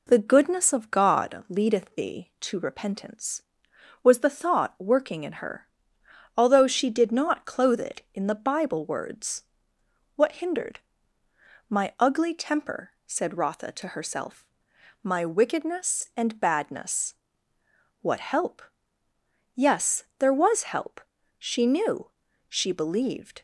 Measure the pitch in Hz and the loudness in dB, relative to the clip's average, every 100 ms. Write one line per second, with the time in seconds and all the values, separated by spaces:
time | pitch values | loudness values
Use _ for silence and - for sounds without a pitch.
0 | - 240 208 269 302 370 - 262 214 196 | 4 2 8 6 6 0 0 0 0 2
1 | 196 156 - - - 185 214 208 - - | 4 4 0 -10 -6 0 2 0 -2 -8
2 | 98 71 180 _ - 190 160 - 202 202 | -8 -8 -16 _ -8 -6 -6 -6 -8 -8
3 | - - - - _ _ _ _ - _ | -12 -12 -10 -10 _ _ _ _ -20 _
4 | 247 247 285 285 339 277 139 _ 190 262 | 4 6 2 -2 0 0 0 _ 0 0
5 | 262 160 147 160 - - _ _ _ _ | 0 -10 -10 -10 -10 -12 _ _ _ _
6 | _ - - - 240 269 262 - 262 220 | _ -20 -6 2 6 8 6 2 -2 2
7 | 226 233 320 - - - 254 226 - - | 2 2 0 -2 -4 0 2 2 -2 -12
8 | _ - 196 208 269 294 320 160 151 147 | _ -6 -4 -2 -2 0 -2 -4 -4 -6
9 | - - - - _ _ _ _ _ _ | -6 -10 -10 -10 _ _ _ _ _ _
10 | _ - 302 - 359 294 - - _ _ | _ 0 0 0 -4 -4 -6 -14 _ _
11 | _ _ _ _ _ - _ 208 196 - | _ _ _ _ _ -20 _ -4 -4 2
12 | 254 294 339 330 - 302 - - - _ | 2 2 -2 -4 -4 -4 -4 -12 -14 _
13 | _ - 170 170 147 127 - - 185 160 | _ -6 -4 -2 -2 -4 -12 -10 -12 -10
14 | - - - - _ _ _ _ - _ | -8 -8 -10 -14 _ _ _ _ -20 _
15 | 196 180 170 165 226 330 320 349 359 - | -4 -2 0 2 2 2 -4 -6 -6 -6
16 | - - 233 220 180 151 - 131 - - | -8 -4 -4 0 0 0 -4 -10 -8 -6
17 | - _ _ _ _ _ _ _ _ _ | -6 _ _ _ _ _ _ _ _ _
18 | 170 120 - 285 359 - - _ _ _ | -4 -2 -2 -2 -2 -8 -20 _ _ _
19 | _ _ _ _ _ - 277 220 - - | _ _ _ _ _ 0 2 2 -2 -4
20 | _ _ 269 269 370 440 - - - - | _ _ 2 4 2 2 -2 -6 -8 -16
21 | _ _ _ _ - - 240 302 453 139 | _ _ _ _ -6 0 2 2 0 -4
22 | - _ _ _ _ - 190 180 156 196 | -8 _ _ _ _ -4 -4 -2 -2 -2
23 | 254 - - - | -2 -6 -12 -20